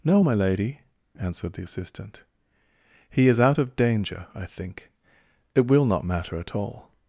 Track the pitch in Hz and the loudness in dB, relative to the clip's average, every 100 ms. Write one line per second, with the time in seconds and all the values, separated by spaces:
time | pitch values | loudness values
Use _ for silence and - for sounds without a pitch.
0 | 151 202 170 110 95 95 107 143 _ _ | 4 4 4 2 2 0 -2 -6 _ _
1 | _ - 92 85 87 - 92 - 92 - | _ -8 -6 -6 -8 -10 -10 -10 -12 -12
2 | 101 - _ _ _ _ _ _ _ _ | -16 -18 _ _ _ _ _ _ _ _
3 | _ - 131 117 127 143 127 - 120 110 | _ 2 4 6 4 2 -2 0 2 2
4 | 95 87 87 - 90 - 90 - - _ | -2 -10 -14 -12 -12 -10 -12 -12 -20 _
5 | _ _ _ _ _ - 123 139 135 95 | _ _ _ _ _ 0 4 4 4 0
6 | 87 87 82 82 87 104 101 - - _ | -2 -4 -4 -10 -8 -8 -8 -10 -20 _